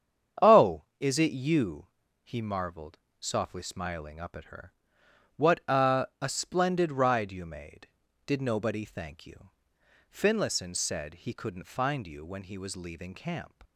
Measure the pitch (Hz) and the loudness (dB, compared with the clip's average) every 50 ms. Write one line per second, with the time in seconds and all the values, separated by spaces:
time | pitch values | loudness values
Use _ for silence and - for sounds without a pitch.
0 | _ _ _ _ _ _ _ - - 214 226 196 123 95 82 78 _ _ _ _ | _ _ _ _ _ _ _ 6 10 10 12 12 10 8 2 -4 _ _ _ _
1 | - 139 131 151 160 151 - 131 127 147 165 151 117 90 76 73 - _ _ _ | -2 0 2 2 2 2 0 -4 0 2 2 2 2 0 -4 -10 -14 _ _ _
2 | _ _ _ _ _ - - 120 110 104 101 92 90 87 85 82 78 76 - _ | _ _ _ _ _ -10 -8 -6 -4 -4 -4 -4 -4 -6 -8 -12 -16 -16 -18 _
3 | _ _ _ _ - - - 110 92 - - 92 85 - - 92 87 90 87 82 | _ _ _ _ -8 -4 -2 -2 -4 -4 -8 -12 -12 -10 -8 -8 -6 -6 -6 -8
4 | 76 76 76 78 87 87 - 80 - - - - - 90 _ _ _ _ _ _ | -10 -12 -12 -12 -12 -12 -12 -14 -16 -14 -18 -18 -18 -20 _ _ _ _ _ _
5 | _ _ _ _ _ _ _ - 139 165 175 - _ - 135 135 135 131 131 131 | _ _ _ _ _ _ _ 2 4 4 4 2 _ 2 4 4 4 4 4 2
6 | 127 - _ _ 139 135 - - - _ - 180 180 185 180 170 175 160 139 131 | 0 -4 _ _ -8 -6 -4 -6 -8 _ 0 2 2 2 4 2 0 0 2 2
7 | 131 127 123 113 107 95 95 92 87 82 78 73 73 - - - - _ _ _ | 4 4 4 2 0 -4 -8 -10 -10 -10 -10 -12 -14 -16 -20 -20 -20 _ _ _
8 | _ _ _ _ _ - 143 135 135 123 113 107 101 110 101 107 104 - _ 101 | _ _ _ _ _ -4 -4 -2 0 -2 -2 0 0 -2 -4 -4 -8 -8 _ -12
9 | 85 76 73 - - - - - - - _ _ _ _ _ _ _ _ _ _ | -12 -12 -14 -16 -18 -20 -20 -20 -20 -20 _ _ _ _ _ _ _ _ _ _
10 | _ _ _ - - 202 226 214 165 120 - - 98 87 90 - - - 98 82 | _ _ _ 0 2 2 2 2 0 0 -2 -4 -6 -6 -6 -6 -4 -4 -4 -6
11 | 73 76 87 - - 95 87 - - 113 87 90 82 - - - 127 135 147 139 | -6 -10 -12 -10 -10 -10 -10 -6 -8 -8 -8 -8 -14 -10 -4 -2 -2 -2 -2 -4
12 | 104 82 73 71 78 82 95 98 95 87 104 95 92 98 - 92 87 87 85 78 | -8 -10 -12 -12 -12 -10 -12 -12 -10 -10 -10 -10 -8 -8 -10 -10 -10 -10 -10 -10
13 | 87 90 95 - - 170 170 131 - - _ _ - _ _ | -12 -12 -12 -10 -8 -8 -8 -8 -10 -12 _ _ -20 _ _